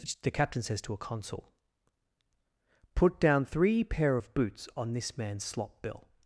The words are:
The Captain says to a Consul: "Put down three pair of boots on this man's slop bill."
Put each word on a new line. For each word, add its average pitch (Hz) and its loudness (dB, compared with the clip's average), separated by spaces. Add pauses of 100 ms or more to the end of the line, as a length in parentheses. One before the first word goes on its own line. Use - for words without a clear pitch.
(200)
The 135 0
Captain 139 0
says 107 -4
to 113 -6
a 101 -6
Consul: - -10 (1400)
"Put 180 4
down 143 6
three 208 2
pair 147 2
of 117 -4
boots 113 -2
on 117 -4
this - -6
man's 104 -6
slop - -8
bill." - -10 (160)